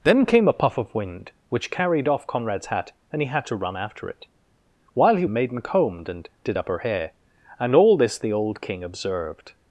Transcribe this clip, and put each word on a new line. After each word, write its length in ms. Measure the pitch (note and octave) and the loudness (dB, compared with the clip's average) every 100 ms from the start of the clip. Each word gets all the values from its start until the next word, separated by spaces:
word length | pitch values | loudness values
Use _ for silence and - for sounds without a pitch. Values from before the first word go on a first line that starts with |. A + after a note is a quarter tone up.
Then 220 | D3+ B3 | 4 4
came 220 | B3 A#3 G3 | 6 4 4
a 60 | |
puff 240 | - C#3 - | 2 0 0
of 160 | A#2 | -4
wind, 360 | A2 F#2+ F2 - _ _ | -6 -6 -12 -18 _ _
which 200 | A#2+ - | -6 -4
carried 380 | - F3+ D#3+ C3+ | -4 0 0 0
off 180 | C#3+ | -2
Conrad's 420 | - B2+ A2+ G2 - | -2 -6 -4 -6 -4
hat 240 | G2 - _ _ | -6 -6 _ _
and 100 | D3+ | -6
he 60 | C#3 | -4
had 180 | D3 - | -4 -4
to 80 | |
run 220 | G#2+ F#2 F#2 | -6 -4 -6
after 320 | G#2+ - - | -10 -10 -12
it. 160 | - - _ _ _ _ _ _ | -12 -20 _ _ _ _ _ _
While 220 | - F3+ | 4 4
he 100 | G3+ F3 | 4 0
maiden 320 | A2 B2+ A#2+ | 0 -2 -4
combed 480 | - F#3+ C3+ E2+ E2+ | -2 0 0 -2 -10
and 200 | F2 - _ | -12 -14 _
did 160 | - F#2+ | -4 -4
up 100 | - | -4
her 120 | F2 | -4
hair; 340 | A#2 G2 D#2+ _ _ _ _ - | -2 -4 -6 _ _ _ _ -6
and 160 | B2 | 4
all 220 | C#3 G#3+ F#3 | 6 6 6
this 220 | A#2 - | 4 2
the 140 | A2 | -2
old 280 | G#2+ G#2+ G#2 | -2 -2 -4
King 220 | - F#2 | -8 -8
observed. 720 | F2+ - G2 F2+ D#2+ - - _ _ | -8 -6 -4 -4 -6 -10 -20 _ _